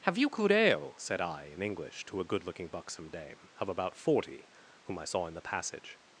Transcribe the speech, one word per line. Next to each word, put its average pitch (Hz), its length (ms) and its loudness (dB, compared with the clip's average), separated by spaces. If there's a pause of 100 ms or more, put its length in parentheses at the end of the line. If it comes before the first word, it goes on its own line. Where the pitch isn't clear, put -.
"Have 185 160 4
you 285 120 6
good 208 220 4
ale?" 160 460 6
said 95 240 -2
I 80 240 -2
in 73 160 -8
English 95 440 -4
to - 140 -4
a 90 60 0
good 92 180 -2
looking 87 260 -8
buxom 82 400 -10
dame, 80 400 -12 (100)
of 101 100 0
about 92 260 -2
forty, - 520 0 (380)
whom 95 120 -6
I 78 80 -8
saw 87 220 0
in 80 80 -10
the 87 60 -8
passage. - 580 -6 (200)